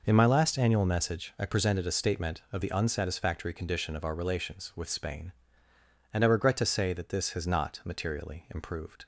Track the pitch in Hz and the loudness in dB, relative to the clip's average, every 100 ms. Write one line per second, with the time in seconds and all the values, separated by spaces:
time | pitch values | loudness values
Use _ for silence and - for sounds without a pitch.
0 | - 110 117 139 160 - 120 110 92 87 | 6 6 8 6 4 2 4 4 4 2
1 | - 85 - - 101 107 107 95 87 - | -2 -6 -8 -8 -2 2 2 2 0 0
2 | 110 - 82 80 _ 95 92 95 113 - | 0 0 -2 -4 _ -4 -2 2 2 2
3 | 92 - 90 82 87 82 87 85 - 78 | -2 0 -2 -2 -6 -6 -2 -2 -2 -4
4 | 80 80 87 90 - - - - 80 - | -4 -2 -2 -2 -4 -10 -14 -10 -8 -6
5 | 78 73 87 - _ _ _ _ _ _ | -6 -8 -12 -16 _ _ _ _ _ _
6 | _ 104 113 110 135 127 110 - 95 87 | _ 2 4 4 2 2 -2 0 -2 -2
7 | 85 98 - 90 82 87 71 - - - | -4 -4 -4 -4 0 0 -2 -6 -10 -8
8 | 85 76 78 78 - 80 - 82 80 - | -6 -6 -8 -14 -10 -10 -8 -10 -10 -16